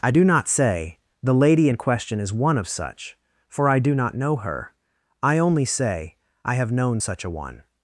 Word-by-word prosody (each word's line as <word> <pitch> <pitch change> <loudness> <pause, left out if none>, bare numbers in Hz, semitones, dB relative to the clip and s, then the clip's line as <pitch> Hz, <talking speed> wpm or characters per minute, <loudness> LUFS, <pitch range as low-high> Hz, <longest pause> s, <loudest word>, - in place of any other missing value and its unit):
I 125 - +3
do 165 +7 +5
not 180 -4 +4
say 85 - 0 0.2
the 130 +1 +1
lady 150 +3 +5
in 130 - +2
question 120 -3 -3
is 100 -1 -5
one 135 +7 +1
of 100 -7 -5
such, - - -8 0.3
for 140 -1 +1
I 135 -1 +4
do 145 +3 +2
not 125 -5 -1
know 145 +4 -1
her; 105 - -8 0.5
I 145 +4 +3
only 165 -4 +2
say 95 - -3 0.3
I 120 - -1
have 125 -2 -1
known 125 -2 -1
such 105 -2 -4
a 90 - -8
one." 70 -6 -12
125 Hz, 205 wpm, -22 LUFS, 105-145 Hz, 0.5 s, do